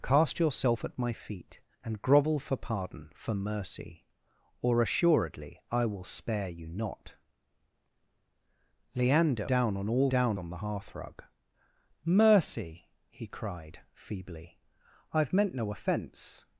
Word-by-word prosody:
Cast 145 +6 +4
yourself 130 -7 +3
at - - -7
my 120 -2 -1
feet, 100 -5 -12 0.2
and 110 -3 -6
grovel 145 +4 +5
for 135 -1 -3
pardon 90 -11 -6
for 110 - -5
mercy 100 -4 -3 0.5
or 120 -1 +3
assuredly 135 - +1
I 120 0 +2
will 100 -4 -6
spare 105 0 0
you 85 -2 -11
not!" 100 +6 -7 1.8
Leander 130 -2 +2
down 125 -5 +1
on 100 +2 -4
all 130 +3 +2
down 125 -5 +2
on 90 -3 -8
the 90 - -8
hearthrug. 105 0 -8 0.8
"Mercy!" 180 - +4 0.2
he - - -11
cried, 80 -3 -9
feebly. 85 -4 -11 0.5
"I've 155 -2 +1
meant 200 0 +3
no 115 -5 -3
offence. 105 - -4
115 Hz, 125 wpm, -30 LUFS, 95-135 Hz, 1.8 s, grovel